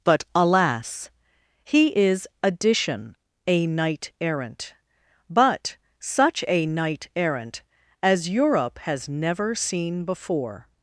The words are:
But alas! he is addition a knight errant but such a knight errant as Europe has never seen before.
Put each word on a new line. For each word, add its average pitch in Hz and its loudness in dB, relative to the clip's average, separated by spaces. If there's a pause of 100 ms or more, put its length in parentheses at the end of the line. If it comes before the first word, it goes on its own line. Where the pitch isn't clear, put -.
But 160 4
alas! 175 2 (560)
he 302 2
is 190 2 (160)
addition 175 0 (320)
a 170 2
knight 160 -2
errant 143 -6 (540)
but 233 2 (220)
such - 0
a 170 2
knight 156 -4
errant 139 -4 (400)
as 180 2
Europe 208 0
has 143 -6
never 170 -2
seen 175 -4
before. 139 -6 (140)